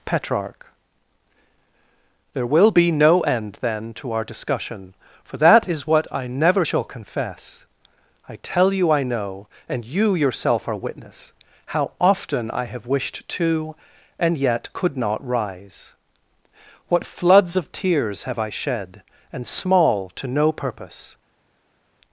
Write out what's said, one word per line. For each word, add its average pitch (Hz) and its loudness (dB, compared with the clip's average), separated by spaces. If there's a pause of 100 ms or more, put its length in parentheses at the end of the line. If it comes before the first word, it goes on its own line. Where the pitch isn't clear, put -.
Petrarch. 113 -4 (1700)
There 123 -2
will 170 6
be 175 4
no 156 6
end 110 -2
then 113 -4
to 120 -8
our 113 0
discussion, 110 -6 (320)
for - -10
that 180 6
is 160 -4
what 156 2
I 131 -4
never 160 2
shall 143 0
confess. - -8 (640)
I 113 -10
tell 185 2
you 185 2
I 147 4
know, 104 -4 (220)
and 120 -4
you 190 0
yourself 135 0
are 110 -2
witness, - -10 (340)
how - -2
often 139 2
I 127 -4
have 117 -10
wished - -2
to 160 -2 (440)
and 170 2
yet 127 0
could - -2
not 117 -2
rise. 101 -6 (920)
What 175 0
floods 180 4
of 175 -2
tears 131 -2
have 120 -4
I 107 -2
shed, 101 -6 (300)
and 127 -8
small 139 2
to 135 -8
no 147 2
purpose? - -10 (960)